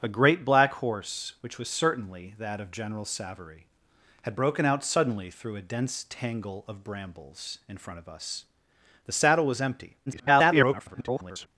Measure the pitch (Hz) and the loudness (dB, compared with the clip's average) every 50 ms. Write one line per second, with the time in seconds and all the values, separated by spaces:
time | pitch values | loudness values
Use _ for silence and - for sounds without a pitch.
0 | - 110 101 110 131 147 165 160 123 135 135 135 139 135 - - 135 120 107 101 | -4 -4 2 6 6 6 6 4 2 6 8 8 8 6 2 -2 -2 -2 -2 -4
1 | 90 - - - - - - _ - 120 - - 120 - - - 165 160 - 127 | -6 -10 -10 -10 -12 -12 -14 _ -14 -14 -10 -10 -10 -8 -2 2 2 2 2 0
2 | 107 95 92 90 87 95 107 107 110 107 104 104 104 92 87 110 110 107 110 107 | -8 -10 -12 -14 -14 -16 -12 -10 -8 -8 -6 -8 -8 -10 -10 -8 -8 -6 -6 -8
3 | 104 - - - 107 92 95 92 90 80 78 82 - _ _ _ _ _ _ _ | -8 -8 -8 -8 -8 -10 -10 -12 -14 -18 -18 -20 -20 _ _ _ _ _ _ _
4 | _ _ _ _ - 120 107 113 131 143 147 - 156 143 139 143 - - - 170 | _ _ _ _ -8 -8 -2 0 0 0 2 2 2 2 2 2 0 0 2 2
5 | 156 127 113 101 92 90 - - - 117 104 101 92 87 117 120 131 127 - - | 4 2 0 -4 -6 -10 -14 -12 -10 -8 -8 -8 -8 -6 -4 -2 -2 -4 -4 -8
6 | - _ - - 131 117 113 113 101 101 95 101 - - 104 98 98 104 104 101 | -10 _ -10 -8 -6 -6 -6 -6 -8 -8 -10 -10 -12 -14 -14 -12 -10 -10 -8 -8
7 | 98 92 85 85 76 69 73 - - - - - _ - 101 98 - 101 90 85 | -10 -12 -14 -16 -18 -18 -16 -14 -14 -14 -14 -14 _ -16 -16 -14 -12 -14 -14 -14
8 | 85 - 82 - - - - - - _ _ _ _ _ _ _ _ _ _ _ | -14 -16 -16 -14 -12 -10 -10 -12 -12 _ _ _ _ _ _ _ _ _ _ _
9 | _ - - - - 147 156 165 160 135 123 113 135 131 120 - - - _ _ | _ -6 0 4 6 6 6 6 4 2 0 0 -2 -2 -2 -6 -12 -20 _ _
10 | _ - 110 - - 123 120 175 160 170 170 151 131 131 139 - - - 92 - | _ -10 -10 -4 4 6 8 8 8 8 8 8 6 6 4 0 -6 -12 -12 -8
11 | - - 123 131 90 90 95 - - _ _ | -4 -4 -4 -4 -4 -8 -12 -12 -12 _ _